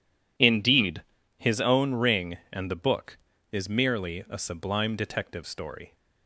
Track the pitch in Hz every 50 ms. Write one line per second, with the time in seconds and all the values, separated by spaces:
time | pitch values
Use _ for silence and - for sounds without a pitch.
0 | _ _ _ _ _ _ _ _ 123 117 113 107 101 120 139 139 107 90 80 -
1 | - _ _ _ _ _ _ _ - 120 110 113 - 120 127 135 139 139 131 117
2 | 120 123 110 95 87 87 85 - _ _ - 98 95 92 92 85 - 135 113 -
3 | - - - _ _ _ _ _ _ _ - 101 92 95 104 117 131 131 123 104
4 | 92 87 85 90 95 - - 98 - - 87 82 - 95 101 107 107 110 110 101
5 | 110 - - - 101 _ - - 80 - - - 85 76 - - - - _ _
6 | _ _ _ _ _